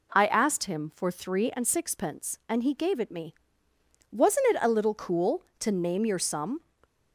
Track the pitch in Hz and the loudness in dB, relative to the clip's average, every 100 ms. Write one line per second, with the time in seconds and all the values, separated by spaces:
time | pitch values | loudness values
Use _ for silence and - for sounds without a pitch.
0 | _ 196 208 208 285 - - 156 156 - | _ 2 4 4 2 0 -4 -6 -6 -4
1 | 180 - - 185 233 - 233 339 - - | -4 -4 -2 0 0 0 -2 -2 -4 -6
2 | 170 - - - - 233 247 269 330 311 | -6 -6 -12 -12 -4 -2 0 -2 -2 -2
3 | 202 170 160 _ _ _ _ _ _ _ | -4 -8 -10 _ _ _ _ _ _ _
4 | _ 208 349 554 523 370 233 220 214 214 | _ 2 4 6 2 4 2 2 0 -2
5 | - 170 180 349 _ _ 226 190 175 180 | -2 2 2 0 _ _ -2 0 0 0
6 | 226 185 - 156 156 294 _ _ _ _ | 0 0 -2 -4 -4 -6 _ _ _ _
7 | _ | _